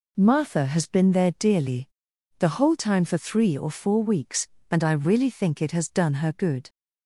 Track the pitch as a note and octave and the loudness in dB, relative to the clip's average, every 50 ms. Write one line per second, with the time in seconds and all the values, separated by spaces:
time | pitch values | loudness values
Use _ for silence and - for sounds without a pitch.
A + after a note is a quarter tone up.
0 | _ _ _ - F#3+ A3 C4 D4+ D4 - - D#3+ C#3 C3+ D3 E3 D3+ - - F#3+ | _ _ _ 2 4 4 4 2 0 -2 -2 -2 -2 0 -2 -4 -4 0 0 2
1 | F#3 F#3+ F3+ F#3 F3+ F3+ E3 _ - G#3+ G#3 F3 C#3 B2+ B2+ B2 B2+ _ _ _ | 2 4 4 2 2 0 -2 _ 0 0 2 2 0 -2 -4 -6 -8 _ _ _
2 | _ _ _ _ _ _ _ _ - E3 D3+ - C#4 D#4 E4 - - G#3+ G3+ F#3 | _ _ _ _ _ _ _ _ -2 -2 2 2 2 2 2 0 0 0 0 0
3 | F3 - F3+ E3 - - - A3 A3+ G3 C#3+ C3+ - D#3 - - - G3+ G#3 A3+ | 0 0 -2 -6 -6 -2 -2 0 0 2 0 -2 -4 -6 -8 -4 -4 -2 0 0
4 | G#3+ A3 G#3+ D#3 B2 _ - - - _ - - _ _ F3 E3 E3 D#3 D#3 D3 | 0 0 -2 -2 -4 _ -8 -8 -8 _ -14 -20 _ _ -2 0 0 0 0 0
5 | C#3+ E3 G#3 A#3+ C4+ C4 - - G3+ E3+ D3 - D#3+ C#3+ - F3 D#3+ - _ G3 | 2 0 2 2 0 -2 -2 -2 -2 -2 -2 -2 -4 -4 -4 -4 -6 -2 _ 0
6 | F3 D#3 C#3+ C#3 D#3+ D#3+ D#3+ - G3+ F3 C#3 B2+ - - _ _ _ _ _ _ | 0 0 0 -2 -2 -4 -2 -2 -2 -2 -2 -4 -8 -12 _ _ _ _ _ _
7 | _ | _